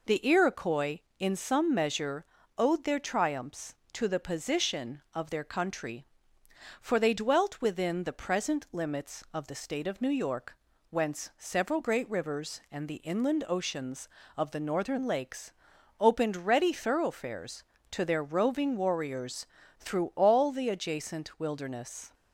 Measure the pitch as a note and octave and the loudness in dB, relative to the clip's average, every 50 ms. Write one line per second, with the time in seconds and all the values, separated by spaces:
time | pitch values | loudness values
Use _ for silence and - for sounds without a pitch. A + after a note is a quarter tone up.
0 | _ - G#3+ F#3+ - B3+ D#4+ F#4+ F4+ C4+ - - - F#3 D#3 D3 C#3+ D3 D3 - | _ 2 2 2 4 6 6 6 6 6 2 0 -2 0 2 2 2 0 -2 -6
1 | _ _ _ _ F#3+ F#3+ F#3+ F3+ - - C4 C#4+ E4 E4+ C4+ F#3 D#3 D3 - - | _ _ _ _ 0 0 0 -2 -2 0 2 2 4 4 4 4 2 2 0 -2
2 | D3+ C#3+ C#3 D3+ - _ _ _ _ _ _ - A3+ C#4 E4 D#4 C4+ D4 D4 C#4 | -2 -4 -4 -6 -10 _ _ _ _ _ _ 2 4 4 4 2 0 -2 -2 -2
3 | C#4+ - - A3+ F3+ D#3 D3 C3+ B2 C#3+ - - - - - _ _ _ - - | -2 -2 0 2 2 2 0 -4 -8 -10 -12 -14 -16 -16 -18 _ _ _ -6 -2
4 | A#3 G3+ F#3 F3+ - - F3+ D#3+ - - D4 F4 - - - D3+ B2 A#2 C#3 D3 | 0 0 0 -2 -2 -2 -6 -4 0 0 0 2 2 0 -2 -4 -6 -8 -10 -12
5 | _ _ - E3 D#3+ D#3 E3 D3+ D3 _ - F#3 F3 F#3+ - - - A#2+ A2+ B2 | _ _ -6 -6 -6 -4 -4 -6 -6 _ -2 -2 -2 -2 -4 -8 -8 -8 -10 -10
6 | - _ _ _ _ _ _ _ _ _ - - - - - - - - B3 A3+ | -14 _ _ _ _ _ _ _ _ _ -20 -20 -20 -20 -20 -18 -2 0 2 4
7 | A3 A3 A3+ F#3+ G#3+ A#3 C4+ E4 G4 G4 - - - A3 F3+ F3+ F#3 F3 E3+ F3+ | 4 4 2 2 2 4 4 4 4 2 -2 -2 -2 -2 0 2 0 0 0 0
8 | F3+ E3 - - - - F#3 G3+ - - D#4 D4 - _ - E3+ E3 D3+ D3 C#3+ | -2 -4 -6 -8 -2 0 0 0 2 0 0 -2 -2 _ -4 -4 -2 -2 -2 -4
9 | - - - - - - - D#3+ C#3+ - D3 - - - E3 D3 D3+ F#3 G3 - | -6 -8 -14 -16 -16 -8 -8 -8 -6 -6 -10 -12 -6 -6 -4 -2 -2 -4 -2 0
10 | A#3+ C4+ C#4+ C4 G3+ C#3 B2+ A#2+ _ - - _ _ _ _ _ _ _ - E3 | 0 0 2 2 2 0 0 -2 _ -10 -20 _ _ _ _ _ _ _ 0 2
11 | D#3 D3+ D3 - - - _ _ - - - F3+ F#3 - - D#4+ - A#3+ A3 A#3+ | 2 2 0 -6 -10 -12 _ _ -12 -2 0 0 2 2 0 0 2 0 0 0
12 | B3 G#3+ G#3+ F3+ D3+ D3+ D3 D3 D#3 - - - - _ C#3+ D3 D3+ D3 D3+ - | 0 0 -2 -2 -2 -2 -4 -4 -4 -8 -10 -12 -14 _ -8 -8 -6 -6 -8 -8
13 | - D#3 F3 G#3+ B3 C#4 D#4 D#4 A#3+ - F3 F#3 F3 - - D3 C3 B2+ C3 - | -6 -4 -2 0 2 2 2 0 2 0 0 0 0 -4 -6 -6 -6 -6 -8 -10
14 | - _ - - - - - - D#3 D3 - D3+ D3+ D3+ D3+ F3+ G3 - C4+ C4 | -14 _ -20 -20 -20 -12 -4 -4 -4 -2 -2 -6 -2 0 0 0 0 0 -2 -2
15 | C4 A#3+ F3 C#3 B2+ _ - - - - _ _ _ _ _ _ _ _ _ _ | 0 0 -2 -2 -2 _ -12 -16 -16 -16 _ _ _ _ _ _ _ _ _ _
16 | G3+ A3+ A#3 - A#3+ A3 G3 F3+ F3 G3 A#3 C#4+ F4 F4 - - - A3+ C4 E4 | 6 6 6 6 0 0 0 -2 2 4 4 4 4 2 0 0 -2 0 0 2
17 | E4 G#3+ - - - B2 A2+ F2+ E2 - - - _ _ _ _ _ _ - - | 0 -2 -4 -6 -8 -8 -8 -8 -10 -12 -14 -16 _ _ _ _ _ _ -4 -4
18 | F3+ D#3+ E3 D#3 D3 C#3+ D#3 F3+ G#3 C4 B3+ C#4+ C#4+ C#4 C4 G3 F#3 F#3+ F3+ E3 | 0 2 2 0 0 0 2 2 2 2 2 0 0 0 0 0 2 0 2 0
19 | D#3 C#3+ C3 B2+ B2+ B2+ - - - _ _ - - - _ _ - - - F#3 | -2 -4 -4 -6 -6 -6 -8 -12 -12 _ _ -20 -20 -20 _ _ -10 -2 0 0
20 | E3+ - _ - F#3+ G#3 A3+ B3 C#4+ D4 C4 C4 C4 A#3+ G3 F3+ - E3+ D#3 D3+ | 0 0 _ 6 6 8 8 8 4 2 0 -2 -2 -2 -2 -2 -2 -4 -4 -4
21 | - - F3 D#3+ D3+ - - _ D#3 D3+ D3+ C#3+ C#3+ C3 B2+ A#2+ A#2+ - - - | -4 -6 -8 -8 -8 -10 -8 _ -4 -4 -4 -4 -6 -6 -6 -8 -10 -10 -12 -14
22 | - - _ _ _ _ | -16 -18 _ _ _ _